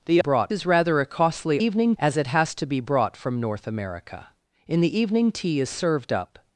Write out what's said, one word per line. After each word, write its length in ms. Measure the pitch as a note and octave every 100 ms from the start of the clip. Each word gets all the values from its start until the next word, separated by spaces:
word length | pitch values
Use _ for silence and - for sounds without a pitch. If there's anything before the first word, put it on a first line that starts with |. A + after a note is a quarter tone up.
The 160 | - E3+
brought 340 | C#3+ C3 G#2
is 120 | G3+
rather 360 | F3 E3+ E3+ D3+
a 60 | C3+
costly 540 | - E3 - D#3+ D3+
evening, 320 | A3+ G#3 A#3 A3+
as 180 | D3+ D3
it 100 | B2+
has 260 | D#3 D#3+
to 120 | - C#3+
be 140 | C3+
brought 340 | A#2+ C#3 G#2
from 240 | - C3+ B2
North 280 | A#2 G#2 -
America. 640 | A2 G2 E2+ - F2 - _ _ _ -
In 140 | E3
the 180 | E3+ G#3
evening, 320 | A3+ A3+ A#3
tea 300 | - F3 D3
is 100 | C3
served 420 | - F3 D3+ A#2+
up. 260 | G#2 F2+ - _